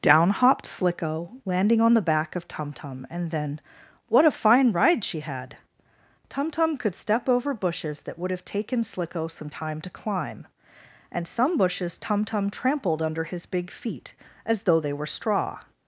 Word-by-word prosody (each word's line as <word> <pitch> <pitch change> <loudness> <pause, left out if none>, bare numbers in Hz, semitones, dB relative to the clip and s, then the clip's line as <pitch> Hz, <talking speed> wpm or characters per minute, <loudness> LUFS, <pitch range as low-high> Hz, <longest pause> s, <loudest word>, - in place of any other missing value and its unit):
Down 160 +5 +7
hopped 250 +5 +4
Slicko, 170 -2 -2 0.2
landing 195 +5 +3
on 230 +1 +6
the 230 - +6
back 155 -2 0
of 175 -1 -5
Tum 145 -1 -6
Tum, 130 -3 -9
and 170 0 -4
then 150 -2 -3 0.5
what - - +6
a 310 - +8
fine 240 +1 +5
ride 220 - +4
she 165 - -1
had! 135 -4 -8 0.7
Tum 280 +3 -2
Tum 320 0 +1
could 220 -9 -2
step 225 +5 0
over 250 +3 +2
bushes 170 - -3
that - - -9
would 180 +2 -3
have 180 -1 -4
taken 220 +4 -2
Slicko 175 -6 -4
some 155 -2 -9
time 155 0 -6
to 185 - -7
climb, 185 -5 -5 0.6
and 170 -1 -3
some 260 - +1
bushes 180 -3 0
Tum 210 -1 0
Tum 210 -2 -1
trampled 200 - 0
under 160 +1 -1
his 170 +1 -7
big 180 -1 -4
feet 230 - -8 0.3
as 225 -3 +1
though 165 -3 +5
they 145 -2 -3
were 150 +1 -4
straw. 210 +5 -1
180 Hz, 180 wpm, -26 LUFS, 160-225 Hz, 0.7 s, a